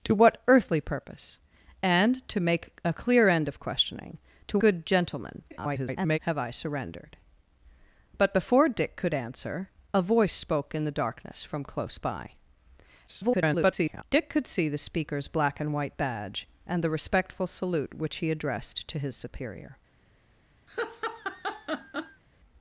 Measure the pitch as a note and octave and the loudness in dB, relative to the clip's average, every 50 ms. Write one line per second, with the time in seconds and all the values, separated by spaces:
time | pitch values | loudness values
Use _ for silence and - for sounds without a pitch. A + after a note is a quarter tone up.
0 | _ - G#3+ G3 A3 - - - _ - C4 B3+ - - E3+ D3+ - - D3 C3 | _ 2 6 8 8 8 8 6 _ 6 6 6 6 4 0 0 0 -2 -8 -8
1 | _ - - - - - - - _ _ _ _ _ - - - - F#3 F3 F3 | _ -12 -14 -12 -10 -12 -12 -14 _ _ _ _ _ -20 -8 -2 2 4 6 6
2 | G3 A#3 B3+ B3+ - - - G3+ E3+ E3+ E3+ E3+ - - _ - - E3+ E3 - | 6 4 4 0 -4 -4 -2 0 2 2 2 0 -2 -10 _ -4 -2 -2 -2 -2
3 | - A#3+ B3 B3 A3+ F#3+ F3 D#3+ D3+ C#3+ - - - - G#2+ - - - - - | 2 4 6 8 8 6 6 4 2 -2 -4 -6 -8 -6 -2 0 -2 -2 -2 -12
4 | - - - - _ _ _ _ _ - - G3+ G#3+ G#3+ F#3+ E3+ D#3+ - F#3+ F3+ | -12 -14 -16 -18 _ _ _ _ _ -2 0 4 4 4 4 2 -2 2 2 2
5 | F3 - - C3 F2+ - - - - _ - - - D3 C#3+ C3+ C3 A#2+ F#3 - | 2 0 -4 -10 -10 -10 -14 -14 -18 _ -14 -8 -6 -4 -4 -2 -4 -4 -4 -2
6 | F#3+ D#3 D#3 D#3 - E3+ D#3 D3 B2 A#2 - - - D#3 D3 C#3 A#2+ E2+ E2+ E2+ | 0 0 0 0 0 -2 -2 -2 -4 -4 -6 -6 -6 -4 -4 -6 -6 -8 -10 -12
7 | - - - _ _ _ _ _ _ _ _ _ _ - - _ - _ _ _ | -16 -18 -20 _ _ _ _ _ _ _ _ _ _ -20 -20 _ -20 _ _ _
8 | _ _ - - G3 F#3+ - F#3+ - - B3 B3+ D4+ D#4 A3 - D3+ - - - | _ _ -2 0 0 2 2 -2 2 4 6 6 6 4 2 -2 -2 -4 -2 -4
9 | - F3 D#3 C3+ A#2+ A#2 B2+ - - A2+ F#2 D#3+ F#3+ - _ - _ _ - G3 | -2 -2 -2 -2 -4 -6 -10 -8 -8 -6 -6 -6 -8 -10 _ -20 _ _ 0 0
10 | F3 F3+ A3+ A#3 G#3+ F3 - - - - E3 D3 C#3+ _ - D#3 D3+ D3+ C#3+ - | 2 4 4 4 4 4 2 -4 -2 0 -2 -2 -2 _ -4 -2 -2 -2 -2 -2
11 | C3 A2+ - - - - - - - - - D3 C#3 - - D3 A2 - - - | -2 -2 -4 -8 -18 -16 -14 -14 -10 -8 -8 -8 -8 -6 -6 -6 -6 -6 -8 -6
12 | - C3 G#2+ D2 A#1 - - - _ _ _ _ _ _ - - - - - - | -6 -6 -6 -6 -10 -14 -18 -20 _ _ _ _ _ _ -20 -20 -20 -20 -20 -20
13 | _ - - - F#3+ A#3 B3 F#3 D#3+ D#3 D3 F3 D3+ F#3+ - - E3+ D#3 - - | _ -16 -12 -4 -2 0 2 2 2 2 2 4 2 2 2 2 -2 -2 -2 -8
14 | - _ - D4+ - - - D4+ B3 - - - E3 D3+ C#3+ D3 - - - E3+ | -4 _ 2 2 2 2 -2 -2 -2 0 -2 0 0 0 0 -2 -4 -4 -4 -4
15 | D3+ - D3+ C#3+ C#3 - - D#3+ D3 C#3+ C#3+ - D3+ D3+ D3 D3 C#3+ - _ - | -4 -2 -4 -6 -6 -2 0 0 0 0 0 -2 -4 -2 -2 -2 -2 -4 _ -4
16 | D3+ C3 A#2 G#2+ G#2 F#2+ - - - _ _ _ _ - F3 F3 E3 D#3+ D#3 D#3 | -4 -2 -2 -4 -6 -6 -8 -10 -10 _ _ _ _ -4 -2 0 0 0 -2 -2
17 | - - - F#3+ F#3 - - - F#3+ F3 - - F#3+ F3+ F3+ D#3 C3 - - - | -2 0 0 0 0 -2 -6 -6 -6 -6 -4 -4 -2 0 0 -2 -2 -4 -6 -6
18 | D#3 D3+ - - E3+ D#3+ D#3+ D3+ D#3 C#3+ A#2 G2+ - - - - - - - D3+ | -6 -6 -4 -4 -2 -2 -2 -2 -2 -4 -4 -4 -6 -6 -8 -8 -10 -8 -6 -6
19 | C#3 C#3 - - - B2 - - C#3 A2 F#2 - - C3+ C3+ _ _ _ _ _ | -4 -4 -2 -2 -4 -4 -4 -10 -10 -10 -10 -12 -14 -16 -18 _ _ _ _ _
20 | _ _ _ _ _ _ _ _ _ _ _ _ _ - - - A4+ - - - | _ _ _ _ _ _ _ _ _ _ _ _ _ -10 -6 -6 -6 -6 -8 -8
21 | - A4+ - - - F#4+ F#4 - - - A4 - - - D#4 - - - - D4 | -8 -8 -8 -8 -10 -10 -10 -8 -8 -8 -8 -8 -6 -6 -6 -6 -6 -10 -10 -10
22 | E4 - - _ _ _ _ _ - _ _ - | -10 -10 -18 _ _ _ _ _ -20 _ _ -20